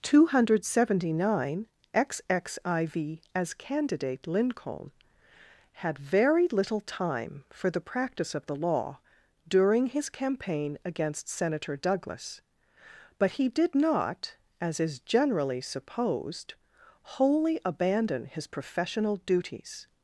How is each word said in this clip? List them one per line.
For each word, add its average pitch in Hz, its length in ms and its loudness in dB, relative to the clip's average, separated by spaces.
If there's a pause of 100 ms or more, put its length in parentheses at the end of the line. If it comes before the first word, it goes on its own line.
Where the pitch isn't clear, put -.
Two 294 240 8
hundred 226 400 4
seventy 185 640 2
nine 165 380 -2 (280)
XXIV 170 1300 -2 (140)
AS 180 180 -2
CANDIDATE 196 720 -4
LINCOLN 180 680 -4 (800)
had 160 260 -6
very 247 500 4
little 208 320 0
time 143 720 -4
for - 200 -2
the 165 120 -2
practice - 520 -4
of 151 120 -6
the 147 100 -4
law 143 440 -2 (460)
during 208 420 4
his 285 200 -2
campaign 156 760 -4
against 156 420 -4
Senator 156 480 -4
Douglas, - 640 -4 (800)
but 196 140 2
he 262 180 0
did 330 240 2
not, 240 600 0 (220)
as 165 220 -4
is 156 200 -2
generally 170 600 2
supposed, - 920 -6 (480)
wholly 311 640 2
abandon 185 580 0
his 147 220 -10
professional 202 720 -4
duties. - 680 -4 (180)